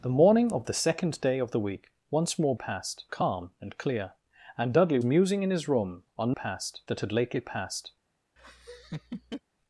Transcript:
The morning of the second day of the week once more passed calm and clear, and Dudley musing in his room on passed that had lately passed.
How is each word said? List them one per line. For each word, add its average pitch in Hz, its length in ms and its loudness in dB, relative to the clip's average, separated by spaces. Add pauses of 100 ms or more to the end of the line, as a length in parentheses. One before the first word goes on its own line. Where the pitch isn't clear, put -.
The 127 80 -4
morning 214 420 6
of 135 140 -4
the 110 80 -4
second 165 480 0
day 131 160 2
of 123 140 -2
the 123 80 0
week 101 320 -4 (180)
once 165 300 0
more 139 160 2
passed - 580 -8
calm 95 480 -4
and 101 180 -12
clear, 107 360 -4 (440)
and 120 160 -2
Dudley 151 300 6
musing 185 400 2
in 190 80 0
his 165 180 -2
room 98 320 0 (160)
on 117 180 0
passed - 560 -6
that - 140 -4
had 107 100 -4
lately 120 300 -2
passed. - 500 -10 (1800)